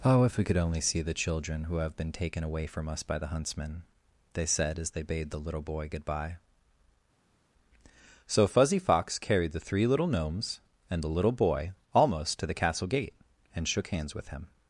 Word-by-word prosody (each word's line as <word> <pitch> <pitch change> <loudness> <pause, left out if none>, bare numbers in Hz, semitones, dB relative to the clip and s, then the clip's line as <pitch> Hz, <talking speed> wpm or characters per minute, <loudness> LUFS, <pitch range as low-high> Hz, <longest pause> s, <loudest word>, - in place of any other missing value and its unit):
"Oh, 130 -1 +8
if 120 -4 +2
we 105 - +4
could 100 -2 +1
only 85 -2 +1
see 85 - +2
the 80 0 -3
children 80 -1 -2
who 85 +1 -4
have 80 -1 -2
been 80 0 -5
taken 85 -1 -5
away 80 0 -4
from 80 +1 -7
us 80 0 -5
by - - -3
the - - -6
huntsmen!" 80 0 -6 0.5
they 85 -2 -3
said 80 -1 +2
as 80 0 -3
they 80 - -6
bade 80 0 -4
the 75 - -7
little 80 0 -6
boy 75 0 -6
goodbye. 75 +2 -6 1.9
So 105 - +6
Fuzzy 130 - +6
Fox 185 - +3
carried 90 -8 +1
the - - -6
three 100 +4 +2
little 140 +6 +4
gnomes 85 - -2 0.3
and 85 -2 -2
the 75 - -3
little 90 +8 +3
boy 95 -7 +1 0.2
almost 80 +1 +5
to - - -3
the - - -3
castle - - 0
gate - - -2 0.4
and 80 -2 -3
shook - - 0
hands 75 -2 -5
with - - -10
him. - - -11
80 Hz, 200 wpm, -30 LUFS, 80-90 Hz, 1.9 s, Oh